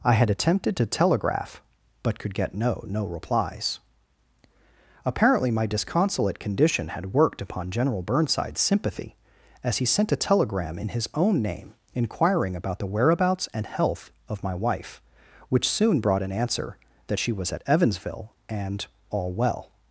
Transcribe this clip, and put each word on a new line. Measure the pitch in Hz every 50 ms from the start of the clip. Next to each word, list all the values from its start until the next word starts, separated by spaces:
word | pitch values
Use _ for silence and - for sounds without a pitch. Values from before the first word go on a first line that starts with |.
| -
I | 127 120
had | 104 120 104
attempted | 101 - - 165 180 196 - 220 196
to | - 123
telegraph, | 101 - - 165 190 151 104 - 87 - - - - - - _ _ _ _ _ _ _ _
but | - 117 107
could | - - 104 92
get | - 95 - -
no | 101 117 123 101 - -
no | - 98 107 104
replies. | 90 85 82 - - 120 113 95 82 - - - - - - _ _ _ _ _ _ _ _ _ _ _ _ _ _ _ _ _ _ _ _ _ _ _ - _
Apparently | 131 - - 214 254 269 - - 123
my | 113 110 110
disconsolate | 107 107 104 - - - 170 190 196 - - 113 98 87 -
condition | - 104 98 98 147 165 - - - 80
had | - 78 87 95 104
worked | 135 156 135 - -
upon | 107 - - 95 90 92
General | 92 117 127 139 113 92
Burnside's | 87 101 117 147 160 143 - - - 85 85 -
sympathy, | - - 196 208 - 101 - - - - - _ _ _ _ _ _ - - -
as | - 123 110 -
he | 131
sent | - - - 214 208 143
a | - -
telegram | - 196 202 143 104 101 95 85 80 80 90
in | 113 107
his | - 117 - - -
own | 147 175 220 208 143
name | 107 101 82 - - - - _ _ _ _
inquiring | 127 120 110 - - 160 185 202 165 107 92 92
about | 87 - 95 90 -
the | 107
whereabouts | 95 101 104 120 151 170 160 185 180 185 180 - - -
and | 113 101
health | - - - - 98 76 - - - _ _ _ -
of | 110 98 -
my | 95 92
wife, | 90 104 120 98 - - - - - _ _ _ - - - - - - _
which | 127 139 -
soon | - - - 208 233 190 123
brought | 101 107 95 98 98
an | 95
answer | 95 104 120 123 - - - - 101 _ _ _ _ _ _
that | - 107
she | - - -
was | 110 98 90 -
at | - 76 -
Evansville | - 143 175 139 120 98 90 - 87 - - 104 - _ _ _ -
and | 110 104 98 95 98 98 - - _ _ _ _
"all | - 101 90 92
well." | 90 101 120 120 - - - _ _ _ _ _